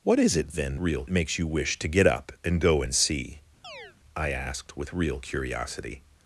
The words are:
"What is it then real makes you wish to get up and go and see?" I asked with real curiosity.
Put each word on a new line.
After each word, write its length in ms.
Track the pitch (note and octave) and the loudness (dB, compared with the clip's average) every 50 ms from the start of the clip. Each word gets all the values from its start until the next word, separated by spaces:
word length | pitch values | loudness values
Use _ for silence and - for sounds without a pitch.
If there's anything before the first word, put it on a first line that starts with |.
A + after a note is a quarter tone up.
| _ | _
"What 160 | G3 A3+ C#4+ | 4 4 6
is 160 | C4 A3 - | 6 4 4
it 180 | D#2 C#2+ D2 - | 2 -2 -2 -4
then 240 | D#2 C#2+ C#2 C#2 C2+ | -4 -4 -2 -2 0
real 280 | F2+ F2 D2+ C#2 C#2+ E2 | 0 0 0 -2 -2 0
makes 300 | F#2 F2+ E2 - - - | 0 0 0 0 -2 -2
you 80 | E2+ | -2
wish 320 | D#2+ D#2 D2+ C#2 - - - | -2 0 -2 -2 -2 -4 -4
to 80 | - | -4
get 180 | D#2 D#2 G2 F#2+ | 2 4 6 6
up 260 | E2+ A#1+ B1+ - - - _ - | 6 4 2 -6 -14 -20 _ -2
and 180 | E2+ E2+ E2+ | 0 2 4
go 220 | F2 E2+ D#2 C#2+ | 4 4 4 4
and 120 | C2+ C2 - | 2 0 0
see?" 460 | - - - D#2+ C#2 A#1+ - - - _ _ _ _ - - D5+ C5 - - _ _ _ - _ | 0 0 0 -2 -4 -6 -8 -12 -18 _ _ _ _ -18 -18 -16 -16 -18 -20 _ _ _ -12 _
I 140 | - D#2 D2 | -6 -4 -4
asked 440 | C2+ B1+ C2+ C2 - - - - - | -4 -4 -6 -8 -8 -10 -12 -12 -10
with 180 | C#2 C#2+ - - | -10 -10 -6 -2
real 280 | F2+ F2 D2 C2 C2 | -2 -2 0 -2 -4
curiosity. 840 | - - - C#2+ C2 B1 A#1+ A#1+ A#1+ - - - - A1+ - - _ _ _ _ _ | -8 -6 -6 -6 -4 -4 -6 -6 -6 -8 -10 -10 -10 -12 -14 -14 _ _ _ _ _